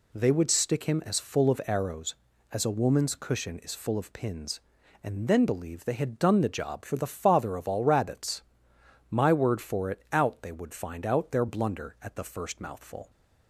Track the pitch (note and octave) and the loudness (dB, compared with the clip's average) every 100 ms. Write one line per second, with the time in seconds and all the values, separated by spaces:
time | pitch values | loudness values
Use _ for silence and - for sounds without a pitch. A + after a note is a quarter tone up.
0 | _ A2+ B2 D3+ D#3+ - - D3+ - D#3 | _ 2 4 4 2 2 0 -2 0 -2
1 | - - - C#3+ C3+ B2+ - G2+ F#2+ D#2+ | -2 -6 0 2 4 2 0 -2 -2 -6
2 | D#2+ - _ _ _ A2 A2+ G#2 B2 C#3+ | -10 -12 _ _ _ -4 -2 2 4 4
3 | C#3+ - - B2+ - E2 - - - G#2+ | 2 -4 -4 -4 -4 -10 -12 -8 -4 -4
4 | - - A#2 E2 D2+ - _ _ _ _ | -4 -8 -8 -8 -8 -12 _ _ _ _
5 | G#2 G2+ A#2 A#3 B3 F#2 E2+ E2+ - A#2 | -8 -6 2 4 4 0 -6 -8 -6 -4
6 | C#3 A2+ F3 G#3 B2 F#2 D2 D2+ - C#3 | -4 2 4 4 2 -2 -6 -8 -6 -4
7 | D3 - G3 E3+ A#2 F2+ F2 G2 B2+ D3 | -4 2 4 6 2 -4 -2 0 4 4
8 | F#2 - - - _ _ _ _ - _ | 2 -6 -8 -8 _ _ _ _ -20 _
9 | _ A2+ C#3+ D#3+ C3 A#2 - G2+ F#2+ G2 | _ 2 4 6 4 2 -2 -4 -2 -6
10 | _ D#3 C3 - - E2 E2 - E2+ E2+ | _ 2 2 0 -12 -10 -12 -10 -10 -6
11 | G#2 C3+ E3+ B2+ A#2+ G#2 A2 F#2+ D#2+ _ | 0 0 0 0 0 0 -2 -2 -10 _
12 | G2+ - E2 F#2 E2 - F2+ C#2 - - | -12 -10 -10 -10 -10 -10 -12 -12 -14 -16
13 | - _ _ _ | -16 _ _ _